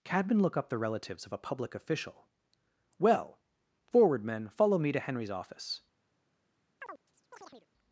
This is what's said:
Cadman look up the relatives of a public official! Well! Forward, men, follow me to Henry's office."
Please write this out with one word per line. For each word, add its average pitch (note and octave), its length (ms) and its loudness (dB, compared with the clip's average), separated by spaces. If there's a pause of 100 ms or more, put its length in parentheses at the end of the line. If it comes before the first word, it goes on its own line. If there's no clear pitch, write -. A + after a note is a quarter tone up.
Cadman G3 380 2
look E3+ 160 2
up C#3+ 120 -4
the B2 80 -4
relatives A2 480 -6
of G2+ 80 -12
a G#2 60 -10
public B2+ 380 -8
official! - 520 -8 (720)
Well! D#3+ 400 2 (460)
Forward, D#3+ 380 6
men, A2 260 -6
follow G#3 280 2
me D3 140 0
to C3+ 80 0
Henry's A#2 300 -6
office." - 520 -10 (2000)